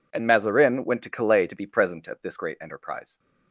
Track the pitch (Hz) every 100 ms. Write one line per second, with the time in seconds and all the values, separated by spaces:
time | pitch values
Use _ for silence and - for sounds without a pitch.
0 | _ - 117 113 107 117 139 127 113 120
1 | - - 110 107 87 92 98 - 95 85
2 | - - 92 - 85 - 80 71 - 71
3 | - - _ _ _